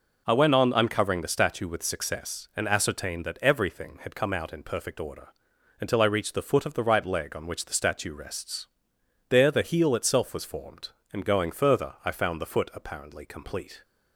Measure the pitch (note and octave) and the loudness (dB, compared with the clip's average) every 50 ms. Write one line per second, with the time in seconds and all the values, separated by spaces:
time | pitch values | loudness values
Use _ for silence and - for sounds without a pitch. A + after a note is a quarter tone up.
0 | _ _ _ _ _ - A2+ B2+ D3+ D#3 C3+ C3 B2+ B2 - A2+ A#2 A2 - - | _ _ _ _ _ 2 4 6 6 6 6 6 6 6 4 4 2 2 2 2
1 | G#2 F#2+ F#2 F2 D#2+ - - - G#2 F2 - - G2+ E2+ E2 E2 - - - - | 2 2 0 -2 -2 -4 2 2 2 2 2 -4 -6 -6 -6 -6 -6 -6 -6 -6
2 | - - - - - - - - - _ _ - G#2+ G2+ G#2 G2+ - - G2+ - | -6 -6 -6 -6 -8 -12 -12 -12 -14 _ _ -6 0 2 2 2 2 0 -2 -2
3 | - F#2 E2+ E2+ E2+ E2+ E2 - - C3 D3 B2 G#2 F2 - - F#2 F2 D#2+ D#2+ | -6 -6 -6 -6 -6 -8 -8 2 2 2 4 4 0 -2 -2 -8 -14 -14 -14 -14
4 | - - - - - G2+ G2 F2 D#2+ - - D2+ - - - E2+ - F2 - - | -14 -14 -6 -6 -4 -2 -2 -4 -4 -8 -10 -14 -8 -6 -6 -6 -6 -8 -10 -8
5 | E2 D2 C#2 C#2 B1+ - _ _ _ _ _ _ _ _ _ _ A2 - - A2+ | -10 -8 -10 -14 -18 -20 _ _ _ _ _ _ _ _ _ _ -2 0 4 4
6 | G#2+ G#2+ G#2 G#2+ G2+ - - G2+ - - - C#3+ - D3+ - - A2 A2+ A2 G#2 | 4 4 4 0 -2 -2 -6 -6 -2 2 2 2 2 0 -6 -2 2 2 2 2
7 | F#2+ F#2 F#2 E2+ D2+ D2 - D#2+ D#2 E2+ E2 - - - - - - F2+ E2 - | 2 0 -2 -2 -2 -6 -10 -10 -8 -6 -6 -6 -6 -6 -4 0 0 0 0 -2
8 | - E2+ D2+ C#2+ C#2+ C#2 - - - - - - - _ _ _ _ _ _ _ | -8 -10 -10 -10 -12 -10 -10 -12 -10 -10 -12 -12 -12 _ _ _ _ _ _ _
9 | _ _ _ _ _ _ B2+ B2 C3+ D3 C#3+ B2 G2+ - E3+ E3+ E3 D3+ A#2+ G#2+ | _ _ _ _ _ _ 6 6 6 6 4 2 0 2 2 2 4 4 4 2
10 | - - - B2+ G#2+ - - F#2+ - - - D2 C2+ - - - - - _ _ | 0 2 2 2 0 0 -6 -10 -10 -8 -10 -12 -12 -12 -18 -18 -20 -20 _ _
11 | _ _ - G#2 F2+ G#2 G2+ G2 F2 E2 - - C#3+ C#3+ B2+ G2 - C#2 - - | _ _ -10 -6 0 2 2 2 2 -2 -2 0 4 4 4 2 0 -8 -10 -6
12 | - F2+ F2 - G2+ F2+ E2+ D#2 D#2+ - - A#2 - - - - _ - F2 D2+ | -6 -6 -2 -2 -2 -2 -2 -4 -8 -2 -2 -2 -2 -2 -8 -14 _ -12 -12 -12
13 | C#2+ D2+ D2+ D2+ D2 _ - D2+ C#2 - - F#2+ - - - - _ _ _ _ | -12 -16 -16 -16 -16 _ -16 -14 -10 -8 -8 -8 -8 -10 -20 -20 _ _ _ _
14 | _ _ _ | _ _ _